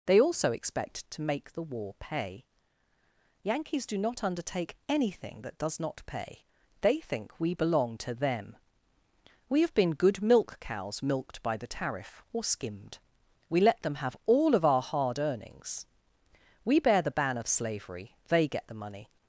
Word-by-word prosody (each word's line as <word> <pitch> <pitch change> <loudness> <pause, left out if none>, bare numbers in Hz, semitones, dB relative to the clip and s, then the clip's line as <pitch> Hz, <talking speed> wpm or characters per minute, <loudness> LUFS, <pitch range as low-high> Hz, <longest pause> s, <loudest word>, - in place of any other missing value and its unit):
They 185 +2 +9
also 340 +4 +5
expect - - -5
to - - -8
make 145 -2 -3
the 165 - -6
war 115 -11 -8
pay. - - -6 1.0
Yankees 275 - -2
do 210 - -4
not 225 +4 -2
undertake 175 -2 -4
anything 225 - -1
that - - -12
does 155 +1 -3
not 160 -1 -6
pay. - - -9 0.4
They - - +5
think 110 - -7
we 165 +1 0
belong 160 -9 +1
to 120 - -5
them. 115 -5 -3 0.9
We 285 +4 +4
have 335 -1 +2
been 190 -6 +4
good 190 +6 +3
milk 225 +1 +5
cows 100 +5 -6
milked 135 -1 -3
by 115 -2 -1
the - - -11
tariff, - - -7
or 230 0 -3
skimmed. 110 - -2 0.5
We 170 - +4
let 225 +4 +5
them 155 -3 -2
have 130 -5 -4
all 280 +5 +6
of 195 - +2
our 135 -5 +6
hard 130 0 -1
earnings. 145 -7 -4 0.8
We 275 +8 +5
bear 230 - +5
the 145 - -2
ban 135 -3 0
of 115 - -7
slavery; 105 -3 -1 0.2
they 165 -2 +5
get - - -6
the 115 - -12
money. 105 -2 -12
155 Hz, 170 wpm, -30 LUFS, -, 1.0 s, They